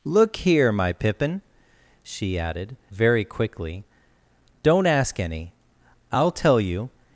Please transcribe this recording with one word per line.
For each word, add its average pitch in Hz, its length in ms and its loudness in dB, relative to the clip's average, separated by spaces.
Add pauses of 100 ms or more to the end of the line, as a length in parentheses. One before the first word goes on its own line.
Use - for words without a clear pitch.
Look 220 320 2
here, 151 340 4
my 92 220 0
Pippin,' 147 480 -2 (600)
she 92 380 -6
added, 85 360 -6 (140)
very 113 340 2
quickly, 92 640 -6 (760)
'don't 180 240 4
ask 143 320 0
any. 82 320 -6 (600)
I'll 147 200 0
tell 143 280 2
you. 98 300 -4 (260)